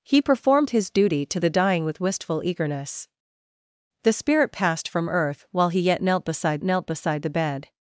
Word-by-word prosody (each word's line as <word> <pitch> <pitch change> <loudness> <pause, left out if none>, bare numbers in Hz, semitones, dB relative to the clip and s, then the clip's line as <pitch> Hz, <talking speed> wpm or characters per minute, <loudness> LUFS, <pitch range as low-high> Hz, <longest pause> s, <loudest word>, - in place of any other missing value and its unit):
He 285 0 +4
performed 275 +1 +3
his 220 -5 +1
duty 175 -8 +2
to 180 - -3
the 170 -1 +2
dying 185 -1 +2
with 155 +3 -5
wistful 180 -4 -2
eagerness. 150 -6 -4 1.0
The 225 - +5
spirit 295 +5 +2
passed 170 -4 -1
from 170 -1 -3
earth 150 -5 -2
while 180 -1 +2
he 185 +2 0
yet 180 0 +1
knelt 185 -1 +1
beside 160 -2 -2
knelt 185 -2 0
beside 155 -1 -3
the 160 - -3
bed. 145 -3 -3
175 Hz, 180 wpm, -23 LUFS, 160-195 Hz, 1.0 s, The